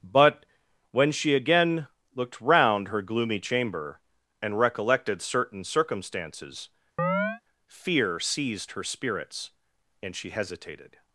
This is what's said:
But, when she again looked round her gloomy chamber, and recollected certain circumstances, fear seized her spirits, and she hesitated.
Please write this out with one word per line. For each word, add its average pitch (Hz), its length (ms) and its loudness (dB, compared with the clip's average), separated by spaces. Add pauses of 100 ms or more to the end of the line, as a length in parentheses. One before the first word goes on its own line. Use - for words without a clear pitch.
But, 139 420 4 (460)
when 139 200 4
she 147 240 2
again 165 520 2 (280)
looked 123 260 -6
round 117 480 4
her 107 120 -2
gloomy 110 380 -2
chamber, 90 600 -4 (420)
and 104 160 -4
recollected 113 640 2
certain 107 420 -4
circumstances, 90 1040 -6 (960)
fear 110 520 -2
seized 120 520 -6
her 98 120 -10
spirits, - 680 -8 (500)
and 95 140 -10
she 95 140 -10
hesitated. 82 680 -10 (160)